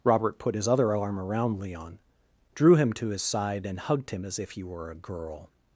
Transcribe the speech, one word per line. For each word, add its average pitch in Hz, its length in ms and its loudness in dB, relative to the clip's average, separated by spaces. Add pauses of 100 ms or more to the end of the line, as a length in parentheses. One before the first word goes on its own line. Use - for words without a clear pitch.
Robert 110 360 2
put 113 160 2
his 107 120 -2
other 120 280 2
arm 101 240 -2
around 107 400 -2
Leon, 85 400 -12 (560)
drew 165 200 8
him 143 180 4
to 113 160 -4
his 98 120 -4
side 101 460 -2
and 95 120 -6
hugged 143 300 -2
him 95 160 -6
as 98 140 -8
if 98 120 -6
he 98 120 -10
were 85 260 -10
a 82 60 -12
girl. 80 560 -10 (240)